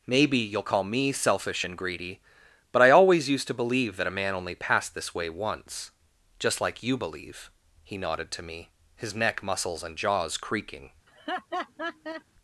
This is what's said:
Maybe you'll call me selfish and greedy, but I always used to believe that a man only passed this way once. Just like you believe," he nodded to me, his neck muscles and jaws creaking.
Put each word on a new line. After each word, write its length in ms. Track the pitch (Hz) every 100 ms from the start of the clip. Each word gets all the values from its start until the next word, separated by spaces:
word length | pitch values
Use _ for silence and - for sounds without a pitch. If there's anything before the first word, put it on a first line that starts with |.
| -
Maybe 320 | 127 147 131
you'll 240 | 110 104
call 200 | - 104
me 280 | 95 120 139
selfish 540 | 131 - 98 - 92
and 140 | 90 90
greedy, 440 | 92 87 87 95 _ _ - _ _
but 100 | 123
I 80 | 127
always 380 | 156 190 175 135
used 180 | 135 -
to 60 |
believe 420 | 123 120 127 117 92
that 100 | 90
a 100 | 95
man 180 | 98
only 200 | 95 90
passed 400 | 87 - 113 -
this 180 | - -
way 160 | 90 85
once. 600 | 82 107 85 - - - _ _ _ _ _
Just 220 | 120 -
like 240 | 92 -
you 120 | 117 131
believe," 540 | 90 78 78 - - _ _ _
he 140 | - 101
nodded 340 | 87 80 82
to 100 | -
me, 260 | 87 82 - _ _
his 180 | _ 113
neck 300 | 101 113 -
muscles 400 | 98 92 92 80
and 140 | 85 80
jaws 400 | 107 98 82 -
creaking. 560 | - 110 90 73 67 _ _ - - 359 _ 359 302 - 330 330 311 320 _ _